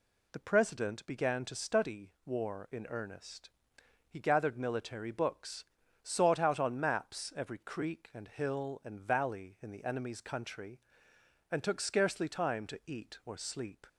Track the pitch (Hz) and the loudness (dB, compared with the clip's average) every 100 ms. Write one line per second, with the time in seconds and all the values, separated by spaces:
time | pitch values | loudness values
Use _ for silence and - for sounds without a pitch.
0 | _ _ _ - - 208 226 120 107 113 | _ _ _ -14 4 4 4 0 -4 -4
1 | - 127 131 123 123 - - 220 180 104 | -8 0 0 0 -4 -8 0 2 2 -6
2 | 98 _ - 123 110 98 101 120 107 117 | -12 _ -4 -2 -2 -4 -8 -10 -6 -6
3 | 101 98 - - - _ _ - _ _ | -6 -10 -14 -18 -20 _ _ -20 _ _
4 | _ - 151 151 151 120 123 117 - 113 | _ -4 4 4 4 0 -2 -2 -4 -6
5 | 113 113 156 - - - - _ _ _ | -6 0 0 -2 -14 -14 -16 _ _ _
6 | - - 175 160 160 143 131 123 151 113 | -8 4 6 10 8 8 2 4 4 2
7 | - - - - - 113 - - 160 165 | 0 -10 -8 -6 -6 -6 -6 -4 -4 -4
8 | - 117 104 - 143 139 139 135 120 104 | -12 -12 -12 -4 -2 0 -4 -6 -10 -8
9 | 101 127 139 101 95 98 110 101 123 127 | 2 4 4 -2 -10 -14 -12 -6 -4 -4
10 | 123 110 - 127 117 - 101 127 _ _ | -6 -8 -6 -6 -6 -10 -12 -14 _ _
11 | _ _ _ _ _ 160 196 196 - 202 | _ _ _ _ _ -2 -2 -2 0 2
12 | 196 - 214 - 165 110 107 - - 127 | 2 2 -4 0 0 0 -4 -12 -8 -10
13 | - - - 101 - - 113 98 - | -10 -16 -12 -10 -8 -8 -10 -10 -20